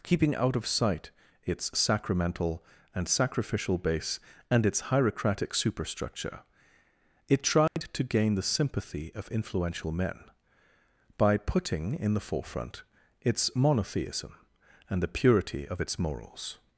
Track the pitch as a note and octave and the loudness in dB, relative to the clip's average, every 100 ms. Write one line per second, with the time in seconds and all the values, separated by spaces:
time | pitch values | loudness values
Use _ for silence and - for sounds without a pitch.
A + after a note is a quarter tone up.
0 | - E3 D3+ B2+ B2+ B2+ - - A2+ E2 | 2 4 4 2 0 0 -2 0 2 0
1 | - _ - _ - E2+ - - - G#2+ | -6 _ -20 _ -4 -4 -4 -2 2 0
2 | - F2+ F2 F2 E2+ E2 - - _ F2+ | 2 0 0 0 -2 -2 -10 -20 _ -6
3 | F2 - B2+ - - G#2+ - F2+ E2 D#2+ | -2 0 0 0 -2 -2 0 0 2 0
4 | - - - - _ A#2+ G#2+ - - C3 | -2 -8 -12 -20 _ 4 4 0 0 2
5 | A#2+ - A2 G2 - - A2 - D#2 - | 2 2 -2 0 -2 0 -2 -2 -8 -6
6 | - - - - _ _ _ _ _ _ | -8 -6 -10 -10 _ _ _ _ _ _
7 | _ _ _ C#3 - D#3+ D#3 - - - | _ _ _ 2 4 4 4 0 -6 -6
8 | B2+ A2+ G#2+ G2 - - C#3+ - - D2+ | 0 2 4 2 0 0 0 -2 -4 -8
9 | D#2+ A2 - A2 - F#2+ F2 E2+ E2 E2 | -8 -10 -6 -6 -2 -2 -2 -2 -4 -2
10 | F#2 F2 - _ _ _ _ _ _ _ | -4 -6 -18 _ _ _ _ _ _ _
11 | _ - G#2 G#2 - F3+ - E2 E2+ C3 | _ 2 4 4 2 -2 0 -4 -2 -2
12 | G#2+ G#2+ - C#2 - - A#1+ - - _ | 0 0 0 -6 -4 -8 -8 -12 -20 _
13 | _ _ A#2+ A2+ - B2+ C#3+ C3 F2+ G2 | _ _ -2 0 0 2 4 4 0 -4
14 | D2 - - - _ _ _ _ _ F#2+ | -4 -8 -10 -18 _ _ _ _ _ -2
15 | F2 - B2+ G#2+ - C#2 C#2+ F2 D2+ - | -2 4 6 6 2 -8 -6 -4 -4 -2
16 | E2 B1+ G1+ - - - _ | -2 -4 -10 -14 -14 -14 _